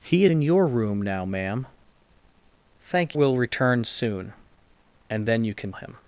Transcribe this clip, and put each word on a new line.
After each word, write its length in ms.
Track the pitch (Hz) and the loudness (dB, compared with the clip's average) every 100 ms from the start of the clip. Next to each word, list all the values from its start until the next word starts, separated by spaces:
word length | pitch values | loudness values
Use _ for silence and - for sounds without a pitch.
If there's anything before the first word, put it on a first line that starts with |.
He 240 | - 175 196 | 2 4 4
in 120 | 160 | 4
your 240 | 147 185 175 | 4 4 2
room 360 | 120 107 101 | 0 0 -2
now, 220 | 101 95 | -2 -4
ma'am." 420 | 92 95 95 113 131 _ _ _ _ _ _ _ _ _ _ _ - | -4 -4 -4 -6 -8 _ _ _ _ _ _ _ _ _ _ _ -4
"Thank 320 | 180 170 | -2 0
will 240 | 147 139 127 | 2 2 2
return 480 | 123 - 127 123 | 0 0 2 2
soon, 500 | 113 - 117 98 95 - - _ _ _ _ _ _ | 0 -2 -2 -4 -8 -16 -20 _ _ _ _ _ _
and 180 | 110 107 | -4 0
then 180 | 113 | 0
you 100 | 110 | 0
can 180 | 101 98 | -4 -10
him." 220 | - - - | -12 -16 -18